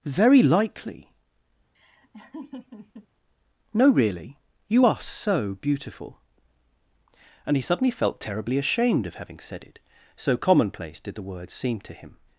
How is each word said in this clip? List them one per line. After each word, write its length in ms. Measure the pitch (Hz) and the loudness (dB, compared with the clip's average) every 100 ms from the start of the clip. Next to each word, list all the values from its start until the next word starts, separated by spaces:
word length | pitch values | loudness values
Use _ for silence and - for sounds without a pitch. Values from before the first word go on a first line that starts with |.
'Very 380 | 147 135 226 277 | -6 2 6 8
likely!' 680 | 151 175 220 - - 69 - _ _ _ _ _ _ _ _ _ _ 214 - 311 - 262 - 208 - 220 _ _ _ _ _ _ _ | 6 4 0 -8 -14 -16 -20 _ _ _ _ _ _ _ _ _ _ -20 -18 -18 -14 -16 -16 -20 -20 -20 _ _ _ _ _ _ _
'No 160 | 208 277 | 4 6
really. 480 | 170 110 90 80 - _ _ _ | 6 2 0 -12 -18 _ _ _
You 180 | 233 | 4
are 160 | 247 135 | 4 2
so 560 | - - - 170 101 98 | -6 -6 -2 0 -2 -4
beautiful!' 580 | 147 143 - - - - _ _ _ _ _ _ _ _ _ _ _ _ - | -2 -4 -6 -12 -16 -16 _ _ _ _ _ _ _ _ _ _ _ _ -2
And 100 | 143 | -2
he 60 | |
suddenly 300 | - 175 262 | 0 0 0
felt 280 | - 104 - | 2 -2 -2
terribly 380 | - 104 110 131 | -8 -6 -2 -2
ashamed 480 | 139 - 247 165 90 | -2 0 2 2 -2
of 100 | - | -8
having 220 | 92 82 | -14 -14
said 260 | - 92 | -12 -14
it, 140 | - - _ _ _ - | -14 -20 _ _ _ -6
so 200 | - | -2
commonplace 680 | 123 - 165 104 - 80 80 | 0 2 2 2 -6 -12 -10
did 160 | - 98 | -12 -10
the 120 | 95 | -12
words 240 | 90 90 | -12 -12
seem 280 | - 127 110 | -8 -6 -6
to 140 | - | -10
him. 260 | 92 78 - _ | -18 -18 -20 _